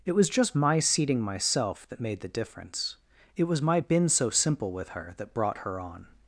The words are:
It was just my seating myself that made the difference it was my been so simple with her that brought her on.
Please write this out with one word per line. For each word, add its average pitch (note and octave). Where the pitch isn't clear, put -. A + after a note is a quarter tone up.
It F3+
was F#3+
just -
my D3
seating C#3
myself G2+
that -
made A2
the G2
difference -
it F3
was E3
my D#3+
been E3+
so C3+
simple A2
with F#2
her F2
that G#2
brought G#2
her F#2
on. F2+